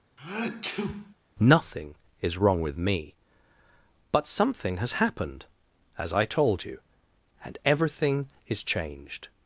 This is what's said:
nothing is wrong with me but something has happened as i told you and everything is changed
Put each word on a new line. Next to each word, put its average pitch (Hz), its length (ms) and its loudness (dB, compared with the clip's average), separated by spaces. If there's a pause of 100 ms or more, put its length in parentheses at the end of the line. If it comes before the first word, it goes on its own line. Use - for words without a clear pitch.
(1400)
nothing 107 540 4 (280)
is 87 160 -2
wrong 92 240 6
with 73 160 -2
me 87 360 -2 (960)
but 151 160 2
something 143 520 0
has 117 140 -2
happened 76 520 -2 (540)
as 85 140 -4
i 104 120 4
told 117 400 0
you 69 160 -12 (640)
and - 220 -12
everything 143 680 0 (160)
is 110 160 -2
changed 71 680 -6 (160)